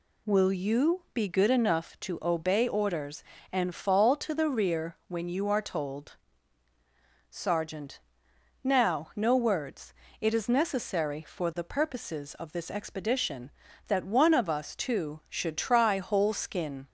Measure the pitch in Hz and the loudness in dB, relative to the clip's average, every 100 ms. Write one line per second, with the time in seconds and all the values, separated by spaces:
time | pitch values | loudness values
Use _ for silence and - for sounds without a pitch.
0 | _ _ 214 196 190 190 196 226 302 359 | _ _ 2 4 4 0 0 2 2 0
1 | _ - 202 190 208 254 226 165 - - | _ -4 0 2 4 4 2 0 -2 -12
2 | - 170 175 170 175 202 247 214 208 165 | -8 -4 -2 0 0 0 0 0 0 -2
3 | 143 151 - - - 185 180 - - 190 | -6 -10 -18 -20 -6 -2 -2 -2 2 4
4 | 220 285 - 302 311 247 190 160 165 - | 6 4 -2 -2 0 2 0 0 -4 -10
5 | _ 175 175 185 202 208 208 165 143 139 | _ -6 -4 -2 0 -2 -2 -4 -4 -8
6 | - - _ _ _ _ _ _ _ _ | -12 -20 _ _ _ _ _ _ _ _
7 | _ _ _ - 202 165 160 156 143 - | _ _ _ -6 0 0 0 -8 -10 -14
8 | _ _ _ _ _ _ 262 269 208 156 | _ _ _ _ _ _ 2 4 4 0
9 | 156 - 220 254 233 180 139 - - - | -4 -2 2 4 2 0 -2 -12 -20 -20
10 | - - 220 220 208 247 330 262 - 180 | -20 -2 0 0 2 2 2 -2 -2 -2
11 | 151 147 160 - 175 165 170 - 311 - | -2 -4 -10 -4 -2 -2 -4 -2 -2 -4
12 | - 156 143 - 160 175 - 208 - 196 | -6 -8 -8 -10 -8 -6 -6 -8 -8 -6
13 | 185 254 - 135 123 _ - - - 190 | -2 -2 -2 -6 -10 _ -20 -20 -2 -2
14 | 175 226 330 311 180 151 143 - - 226 | 2 2 4 4 2 -4 -4 -8 -2 -2
15 | 156 156 _ - 170 156 - 240 226 196 | -2 -8 _ -4 -4 -4 2 4 4 0
16 | 180 202 202 214 - 190 156 139 139 | 0 2 2 0 -4 -4 -4 -6 -10